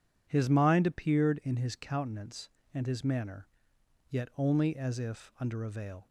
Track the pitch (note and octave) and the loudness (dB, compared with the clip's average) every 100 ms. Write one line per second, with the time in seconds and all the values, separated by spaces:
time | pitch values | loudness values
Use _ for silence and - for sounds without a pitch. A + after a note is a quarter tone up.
0 | _ _ _ D3 B2+ C#3+ D3 E3+ F3 - | _ _ _ 0 4 6 6 6 2 0
1 | D#3+ D3+ D3+ D3 C3+ B2 B2 - - C#3+ | 0 2 2 0 -2 -2 -2 -6 -6 -6
2 | C3 G#2+ G#2 - - _ _ C3+ B2 B2 | -4 -8 -10 -14 -18 _ _ -6 -4 -2
3 | C3+ B2+ G2+ G2 - _ _ _ _ _ | 0 -2 -4 -10 -16 _ _ _ _ _
4 | _ B2+ B2 - C#3 D3 D#3 C#3+ C3 A#2+ | _ -6 -6 -2 2 4 2 0 -4 -4
5 | A#2 A2 - _ B2 A2+ A2+ G#2+ G2+ F#2 | -6 -8 -14 _ -4 -4 -6 -6 -8 -12
6 | - | -14